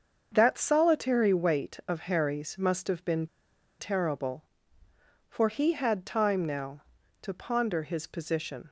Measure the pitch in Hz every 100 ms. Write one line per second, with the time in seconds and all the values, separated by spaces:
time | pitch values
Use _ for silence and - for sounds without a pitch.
0 | _ _ _ 214 233 - - 302 339 302
1 | 262 240 214 185 170 147 - - - 160
2 | - 175 147 147 151 - 190 180 - 170
3 | - 160 160 _ _ _ _ _ - 190
4 | 170 143 131 131 _ _ _ - - _
5 | _ _ _ - 220 - 302 277 262 202
6 | 185 226 214 190 160 143 139 147 _ _
7 | _ _ - 185 - 240 233 175 151 165
8 | - - 151 160 - 127 147